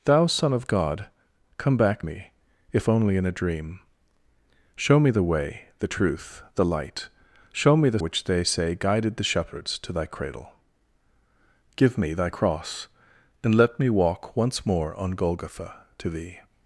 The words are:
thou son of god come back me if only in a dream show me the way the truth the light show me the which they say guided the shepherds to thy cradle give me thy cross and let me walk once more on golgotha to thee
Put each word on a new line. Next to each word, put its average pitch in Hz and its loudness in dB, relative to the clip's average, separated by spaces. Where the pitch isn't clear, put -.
thou 151 6
son 160 0
of 123 -2
god 90 -2
come 135 2
back 104 4
me 82 -10
if 113 0
only 110 4
in 92 0
a 92 0
dream 82 -6
show - 4
me 147 6
the 107 2
way 80 -2
the 101 -4
truth - -2
the 95 2
light 78 -4
show 147 4
me 151 4
the 110 0
which 82 -4
they 87 0
say 85 -2
guided 107 0
the - -4
shepherds - -6
to - -12
thy 82 -4
cradle 67 -12
give 131 4
me 80 -2
thy 87 -2
cross - -4
and 110 2
let 117 2
me 131 2
walk 90 0
once 120 -2
more 85 -2
on 92 -6
golgotha 87 -6
to 90 -6
thee 85 -10